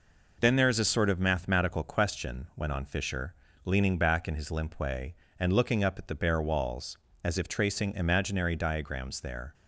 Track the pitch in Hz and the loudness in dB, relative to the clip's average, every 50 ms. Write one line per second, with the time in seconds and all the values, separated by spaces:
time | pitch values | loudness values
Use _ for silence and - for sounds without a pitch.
0 | _ _ _ - - _ _ - 117 117 127 135 131 127 117 107 107 - - 120 | _ _ _ -20 -20 _ _ 2 4 4 6 6 4 4 4 2 0 2 4 4
1 | 107 101 95 87 95 95 92 85 - - 95 90 90 90 - 90 76 - - - | 4 4 4 2 4 2 2 2 2 2 2 2 2 2 0 -4 -6 -2 0 0
2 | 104 98 - - - 80 - 64 - - _ - 85 76 71 67 69 - - 80 | 0 0 0 -6 -6 -6 -6 -8 -10 -12 _ -4 -4 -2 -2 -4 -6 -4 -4 -4
3 | - - - 65 65 - - - - - - _ _ 90 95 101 98 95 92 82 | -4 -2 -4 -4 -6 -6 -10 -16 -20 -20 -20 _ _ 0 2 4 4 2 2 2
4 | 87 80 80 85 - - 78 76 73 - 85 80 78 78 - - 78 67 65 64 | 2 2 2 2 0 -4 -4 -4 -4 -4 -2 -2 -2 -4 -4 -4 -4 -4 -2 -4
5 | 64 73 - - - _ _ - 92 90 92 113 127 - 123 104 101 95 92 - | -6 -10 -12 -16 -20 _ _ -2 0 2 4 2 2 2 2 2 2 0 0 -2
6 | - - 80 76 87 85 82 80 78 78 78 73 65 62 62 64 - - - _ | -8 -8 -6 -2 0 2 2 2 0 0 0 0 0 -2 -4 -8 -10 -12 -14 _
7 | _ _ - _ - 85 82 92 82 - - - 104 101 - - 104 98 - 92 | _ _ -20 _ -4 -2 -2 -2 -4 -4 -2 0 0 0 0 -2 -4 -4 -2 0
8 | 87 85 87 95 92 95 98 95 87 85 85 76 82 80 78 78 73 - 73 65 | 0 2 2 2 2 0 -2 0 0 0 0 0 -2 -2 -2 -2 -4 -6 -8 -8
9 | 65 67 - - - 67 62 60 62 65 - _ _ | -8 -8 -10 -10 -10 -8 -8 -8 -10 -12 -16 _ _